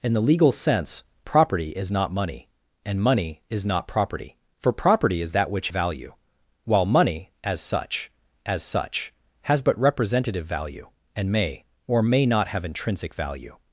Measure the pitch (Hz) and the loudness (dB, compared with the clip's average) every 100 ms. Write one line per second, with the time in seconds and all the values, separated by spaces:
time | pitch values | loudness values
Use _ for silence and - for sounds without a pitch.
0 | 123 113 113 170 156 - - 107 78 - | 2 2 4 6 6 6 2 2 -2 -6
1 | _ _ - 151 160 90 80 92 95 101 | _ _ 0 2 4 0 -4 -6 -2 -2
2 | 95 95 95 64 _ _ _ _ 101 98 | 0 -2 -4 -6 _ _ _ _ -6 0
3 | 113 123 82 78 _ 107 98 90 - 107 | 2 2 -2 -8 _ -4 0 -2 -2 -2
4 | 101 - - _ _ _ 127 - 180 220 | -2 -4 -10 _ _ _ -2 2 2 4
5 | 110 87 82 95 92 95 - 92 87 78 | 2 0 0 0 0 -2 -4 -2 -2 -4
6 | 64 - _ _ _ _ - 104 92 139 | -12 -18 _ _ _ _ 0 2 4 4
7 | 131 80 - _ 101 92 - 85 - - | 2 -2 -12 _ -4 -2 0 -2 -4 -10
8 | - _ _ _ - 92 - 101 - - | -10 _ _ _ -6 -4 -2 -2 -4 -8
9 | - _ _ _ - 143 135 107 135 - | -10 _ _ _ -2 2 2 2 0 2
10 | 104 123 123 92 80 80 76 65 - _ | 0 0 0 -4 -4 -6 -6 -12 -18 _
11 | _ - 95 107 85 65 _ _ - 120 | _ -4 0 2 0 -4 _ _ -2 2
12 | 110 131 131 113 101 95 87 78 - 95 | 4 2 4 2 0 -4 -6 -6 -4 -4
13 | 82 - 73 69 60 - _ | -6 -6 -8 -8 -12 -18 _